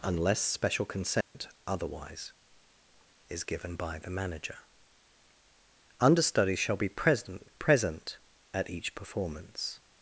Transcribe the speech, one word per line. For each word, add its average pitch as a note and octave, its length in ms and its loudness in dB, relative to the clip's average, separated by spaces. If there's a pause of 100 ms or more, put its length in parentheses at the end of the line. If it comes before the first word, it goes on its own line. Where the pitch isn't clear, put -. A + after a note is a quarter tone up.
Unless F#2 380 2
special - 460 0
consent - 600 -4 (200)
otherwise D2+ 680 -6 (960)
is F2 140 -6
given F2 320 -4
by D#2+ 240 -6
the - 100 -12
Manager, F#2 460 -6 (1400)
understudies A#2+ 600 6
shall G#2 180 0
be G2+ 100 0
present A2+ 540 0 (180)
present G#2+ 580 2 (360)
at F#2+ 180 0
each F2 240 -6
performance. - 840 -6 (220)